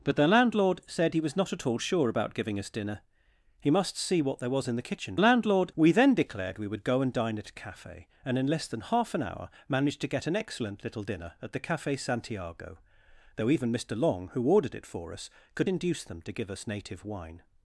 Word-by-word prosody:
But 140 Hz, -, +1 dB
the 145 Hz, 0 st, +6 dB
landlord 210 Hz, -4 st, +5 dB
said 165 Hz, -2 st, +1 dB
he 160 Hz, -, +2 dB
was 155 Hz, -4 st, -3 dB
not 195 Hz, 0 st, 0 dB
at 170 Hz, -8 st, -5 dB
all 115 Hz, -1 st, +1 dB
sure 150 Hz, -, +1 dB
about 110 Hz, -1 st, -2 dB
giving 110 Hz, -3 st, -3 dB
us 100 Hz, -, -7 dB
dinner; 105 Hz, -2 st, -6 dB, 0.6 s
he 145 Hz, -, 0 dB
must 185 Hz, +4 st, +3 dB
see 185 Hz, -5 st, +2 dB
what 135 Hz, -2 st, -2 dB
there 125 Hz, -, -4 dB
was 135 Hz, -1 st, -1 dB
in 120 Hz, -, -1 dB
the 120 Hz, -, -5 dB
kitchen 200 Hz, -, -7 dB
landlord. 215 Hz, -6 st, +5 dB
We 160 Hz, +1 st, +8 dB
then 255 Hz, +7 st, +7 dB
declared 95 Hz, -, -2 dB
we 105 Hz, -1 st, -6 dB
would 105 Hz, 0 st, -8 dB
go 125 Hz, +1 st, +2 dB
and 130 Hz, -1 st, +1 dB
dine 115 Hz, -3 st, -1 dB
at 105 Hz, -3 st, -10 dB
a -, -, -20 dB
cafe, -, -, -15 dB, 0.2 s
and 125 Hz, 0 st, -1 dB
in 130 Hz, +1 st, +1 dB
less 160 Hz, +1 st, 0 dB
than 115 Hz, -, -7 dB
half 235 Hz, 0 st, 0 dB
an -, -, -1 dB
hour -, -, -9 dB, 0.2 s
managed 140 Hz, +1 st, 0 dB
to 145 Hz, -, -1 dB
get 140 Hz, +1 st, -4 dB
an 165 Hz, -, +1 dB
excellent 115 Hz, -, -6 dB
little 115 Hz, -2 st, -7 dB
dinner 85 Hz, -6 st, -8 dB
at -, -, -11 dB
the -, -, -5 dB
Cafe 140 Hz, -1 st, -3 dB
Santiago, 110 Hz, -10 st, -6 dB, 0.6 s
though 110 Hz, +2 st, -1 dB
even 125 Hz, -7 st, +2 dB
Mister 120 Hz, -1 st, -4 dB
Long, 110 Hz, -, 0 dB
who 125 Hz, +5 st, -1 dB
ordered 210 Hz, -, +5 dB
it -, -, -11 dB
for -, -, -10 dB
us, -, -, -11 dB, 0.3 s
could -, -, +1 dB
induce 175 Hz, -4 st, -1 dB
them 85 Hz, -, -14 dB
to -, -, -10 dB
give -, -, -6 dB
us 100 Hz, +4 st, -9 dB
native 100 Hz, -2 st, -8 dB
wine. 85 Hz, -5 st, -11 dB
130 Hz, 240 wpm, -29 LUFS, 105-165 Hz, 0.6 s, We